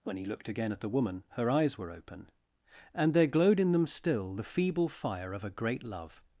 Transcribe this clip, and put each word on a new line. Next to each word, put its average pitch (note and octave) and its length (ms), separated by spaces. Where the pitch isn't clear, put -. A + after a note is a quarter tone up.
When G2 140
he F#2+ 80
looked G#2 240
again A2 220
at G2 80
the G#2+ 100
woman, G2+ 420
her A#2 180
eyes D3 280
were E2+ 140
open, E2+ 380
and D#3+ 200
there E3 140
glowed F3 320
in F#3 120
them E3+ 160
still G2+ 460
the G2+ 100
feeble E3+ 460
fire F#2 440
of G2 100
a G#2 60
great A2+ 340
love. F2+ 380